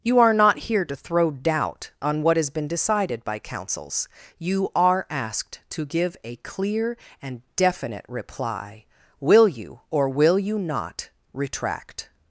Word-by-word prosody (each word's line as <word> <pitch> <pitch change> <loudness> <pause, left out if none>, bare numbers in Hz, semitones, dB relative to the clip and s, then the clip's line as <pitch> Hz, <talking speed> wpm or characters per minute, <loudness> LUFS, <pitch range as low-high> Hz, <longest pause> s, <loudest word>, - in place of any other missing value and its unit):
You 245 +1 +5
are 230 -1 +8
not 210 -1 +6
here 210 -5 0
to 140 - -6
throw 170 +3 +1
doubt 155 +3 -2
on 150 +1 -1
what 165 +1 +4
has 160 -3 +2
been 150 +1 -4
decided 170 - 0
by 105 -1 -5
Councils. - - -4 0.3
You 190 +3 -1
are 180 +1 +4
asked 120 -7 -4
to 155 -2 -5
give 170 +4 -2
a 120 +1 -10
clear 220 - -3 0.2
and 130 -4 -9
definite 185 -1 0
reply. 100 +2 -7 0.3
Will 220 +11 +8
you, 125 - -9
or 140 -3 +2
will 155 +7 +5
you 210 +2 -2
not 170 -7 -5 0.2
retract?" 140 0 -5
165 Hz, 150 wpm, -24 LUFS, 140-195 Hz, 0.3 s, are